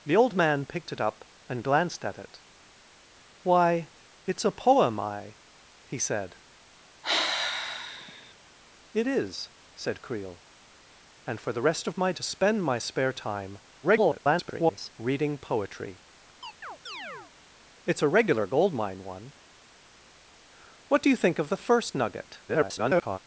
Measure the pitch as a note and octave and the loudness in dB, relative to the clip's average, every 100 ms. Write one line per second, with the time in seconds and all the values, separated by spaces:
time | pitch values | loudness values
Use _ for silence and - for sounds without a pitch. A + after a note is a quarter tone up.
0 | D3 F3+ B3 F#3 D#3+ C#3+ C#3+ F3 - A#2+ | 4 4 4 4 4 2 -2 -8 -10 -4
1 | A2 - - - - B2+ C3+ C#3+ F3 - | -4 -4 -20 -20 -8 -6 2 2 2 -4
2 | A2 G2 G2 - - - - - - - | -8 -8 -16 -18 -20 -20 -20 -20 -20 -20
3 | - - - - F3+ F3 E3+ E3+ D#3+ - | -20 -20 -20 -6 2 4 6 2 -4 -18
4 | - - - F#3 G#3 - - C4+ D3 G#2+ | -20 -12 -8 -2 -2 2 4 6 4 2
5 | G#2 G#2 G2+ - - - - - - C3+ | -4 -6 -10 -18 -20 -20 -20 -20 -12 -8
6 | - A2+ F#2+ - - - - - - - | -4 -4 -6 -14 -20 -20 -20 -20 -20 -12
7 | - - - - - - - - - - | -2 0 0 -2 -4 -6 -8 -10 -12 -16
8 | - - - - - - - - - G#3+ | -18 -20 -20 -20 -20 -20 -20 -20 -4 -2
9 | A#3+ C4 G#2 - - - - - - G2+ | 0 0 -2 -6 -14 -18 -20 -8 -6 -6
10 | - A2+ F#2+ F2 - - - - - - | -6 -8 -8 -14 -20 -20 -20 -20 -20 -20
11 | - - - A2 - A#2 C#3 E3 - F3 | -20 -14 -8 -6 -4 0 0 0 -4 -2
12 | F#3 F3 - - G3 A3 D#3+ A#2+ - - | -2 -2 -8 0 2 2 0 -2 -2 0
13 | C3 B2+ A#2 G2+ G2 G2+ - - D3 A#3 | 0 -2 -6 -6 -8 -14 -20 -6 2 4
14 | F#3 - - E3+ - - E3 - - - | 4 4 2 2 0 0 0 0 -16 -6
15 | A2+ C3+ D3 C#3+ - A#2+ G2 - G#2 F#2 | -2 0 -2 -4 -2 -2 -2 -8 -12 -12
16 | - - - - B5+ - - - - - | -20 -20 -20 -18 -18 -16 -16 -14 -14 -14
17 | F5 B4 G4+ - - - - - - E3 | -12 -14 -18 -20 -20 -20 -20 -8 -4 2
18 | D3 F#3 A3 A2+ G2 C3 G3 C3+ G2+ F#2+ | 4 4 4 2 2 2 2 2 -4 -6
19 | F#2+ F#2 B2 - - - - - - - | -12 -12 -14 -20 -20 -20 -20 -20 -20 -20
20 | - - - - - - - - - C#4 | -20 -20 -20 -20 -20 -20 -20 -20 0 2
21 | C#4+ B3+ F#3+ D#3 D3 G3 - A#3+ - C#3+ | 4 4 2 2 -2 -4 2 2 2 -2
22 | A2 - - - - F#3+ - - A3+ F3+ | -2 -4 -14 -18 -2 0 0 0 2 2
23 | - F#3+ | 0 -6